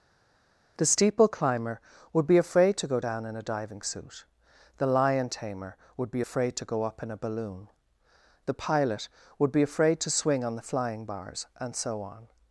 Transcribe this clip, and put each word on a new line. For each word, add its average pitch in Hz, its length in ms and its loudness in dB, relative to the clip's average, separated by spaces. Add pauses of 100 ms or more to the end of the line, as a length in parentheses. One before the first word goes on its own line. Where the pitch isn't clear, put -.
(800)
The 160 60 2
steeple 208 440 4
climber 117 520 -2 (320)
would 156 140 2
be 175 100 8
afraid 180 400 4
to 165 100 -6
go 127 140 0
down 113 260 -4
in 110 120 -8
a 110 60 -8
diving 107 380 -6
suit, - 440 -12 (520)
the 139 100 0
lion 131 420 4
tamer 95 480 -10 (200)
would 127 140 -4
be 123 100 -2
afraid 123 380 -2
to - 80 -8
go 110 200 -2
up 110 180 -6
in 113 80 -8
a 107 60 -8
balloon, 107 520 -6 (760)
the - 80 -2
pilot 139 560 0 (280)
would 143 140 2
be 147 100 4
afraid 160 380 2
to 160 100 -4
swing 139 340 0
on 117 120 -4
the 113 120 -14
flying 117 360 -4
bars, 101 420 -10 (140)
and 123 160 -8
so 110 240 -4
on. 101 280 -12 (240)